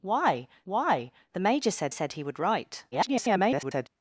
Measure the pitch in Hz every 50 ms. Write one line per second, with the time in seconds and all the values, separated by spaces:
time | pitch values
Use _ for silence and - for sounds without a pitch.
0 | - 185 220 277 359 247 147 120 123 _ - _ _ 185 196 226 294 339 196 135
1 | 120 127 _ _ _ _ - 175 185 208 247 294 - 226 185 - 156 139 - -
2 | 160 143 - 156 143 143 135 - 160 196 226 160 - _ - - - _ - 269
3 | - 240 269 240 - 247 202 180 190 226 262 277 - 135 147 135 123 - _ _